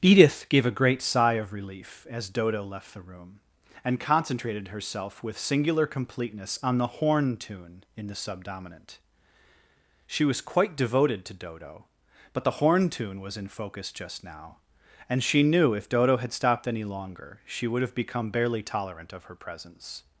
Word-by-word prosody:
Edith 185 -6 +9
gave 140 -3 +6
a 125 - +2
great 130 0 +3
sigh 120 -2 +4
of 110 -2 -4
relief 95 -2 -13
as 115 -5 -7
Dodo 110 -1 -1
left 100 0 -13
the 100 - -14
room, 90 +2 -20 0.5
and 125 0 0
concentrated 125 - -1
herself 100 -1 -8
with 110 -2 -7
singular 155 +2 +2
completeness 120 -7 -6
on 125 -1 +1
the 120 +4 -3
horn 150 -6 +2
tune 90 -3 -14
in 105 -2 -10
the 100 - -10
subdominant. 95 -4 -10 1.1
She 150 - +1
was 135 -4 +1
quite 180 -1 +1
devoted 130 -5 +2
to 105 - -12
Dodo, 85 -3 -15 0.5
but - - -4
the - - 0
horn 170 +5 +4
tune 100 -9 -7
was 100 +2 -9
in 100 -2 -8
focus 100 0 -9
just - - -11
now, - - -16 0.5
and 125 0 0
she 145 +4 +5
knew 150 -6 +5
if 105 - -8
Dodo 125 +1 +4
had 120 -1 -7
stopped 120 -1 +1
any 115 -3 -3
longer, 95 -3 -11
she 120 - -4
would 120 +2 -1
have 130 - -4
become 120 -2 -4
barely 120 -2 0
tolerant 90 -5 -7
of - - -14
her - - -16
presence. 85 -1 -13
115 Hz, 170 wpm, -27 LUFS, 100-130 Hz, 1.1 s, Edith